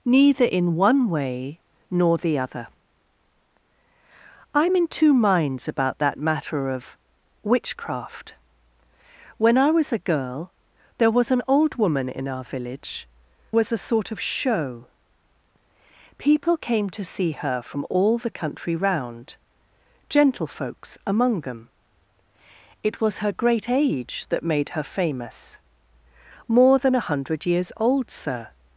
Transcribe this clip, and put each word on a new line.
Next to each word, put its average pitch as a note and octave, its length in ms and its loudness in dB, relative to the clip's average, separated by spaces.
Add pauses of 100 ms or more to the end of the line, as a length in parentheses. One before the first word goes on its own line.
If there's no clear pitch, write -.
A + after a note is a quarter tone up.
"Neither C4 400 6
in F3 300 0
one A3+ 340 4
way C3+ 520 -4 (300)
nor F3 260 4
the D#3 220 0
other. B2+ 280 -6 (1900)
I'm E4+ 220 2
in F4 120 4
two D#4 260 4
minds F3+ 540 2
about C3+ 320 -2
that D3 180 0
matter D3 520 -2
of C3 280 -8 (460)
Witchcraft. - 920 -4 (1000)
When A#3 200 4
I C#4 120 4
was D#4+ 240 2
a G#3+ 60 -2
girl, C#3 540 -4 (440)
there A3+ 140 4
was A#3 180 2
an B3 180 2
old D4 280 2
woman D3+ 340 0
in C3+ 180 -6
our C3 160 -6
village, B2 640 -10 (440)
was A3+ 200 2
a - 160 -4
sort A3 220 0
of G#3 120 -10
show. C#3 680 -4 (1300)
People D4+ 380 2
came G#3+ 360 -2
to G3+ 120 -8
see F3 280 -2
her B2+ 300 -4
from - 280 -6
all G#3 280 2
the A3+ 140 -4
country - 440 -4
round C#3 640 -4 (720)
gentlefolks - 960 0
among A3 360 0
them. A#2 280 -10 (1120)
It G#3+ 180 -2
was A3 180 0
her G3+ 140 -2
great A#3 360 0
age B3 600 0
that - 140 -2
made D3+ 280 0
her D#3 120 -4
famous. C3+ 760 -6 (880)
More B3+ 320 6
than B3+ 160 2
a B3 120 -2
hundred D3+ 400 -4
years F3 320 0
old, B3+ 320 0
sir! A#2+ 380 -8 (280)